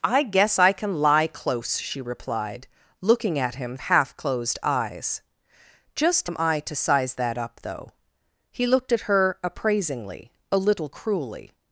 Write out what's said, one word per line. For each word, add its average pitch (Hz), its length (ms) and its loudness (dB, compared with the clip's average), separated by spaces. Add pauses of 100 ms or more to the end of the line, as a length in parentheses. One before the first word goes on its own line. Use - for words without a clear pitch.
"I 240 200 2
guess 196 340 2
I 190 160 6
can 202 220 -4
lie 151 320 4
close," - 500 -2
she - 240 -8
replied, 117 680 -6 (340)
looking 196 360 2
at 123 180 0
him 123 220 -6
half 156 400 2
closed 123 460 -2
eyes. 117 580 -4 (720)
"Just 339 340 0
am - 140 -6
I 160 220 0
to - 140 -10
size 135 400 0
that 120 220 -2
up, 117 260 -8
though?" - 280 -10 (640)
He 247 140 -2
looked 254 260 2
at - 180 -2
her 190 320 2
appraisingly, 160 880 -4 (180)
a 196 100 2
little 190 300 0
cruelly. 120 640 -4 (200)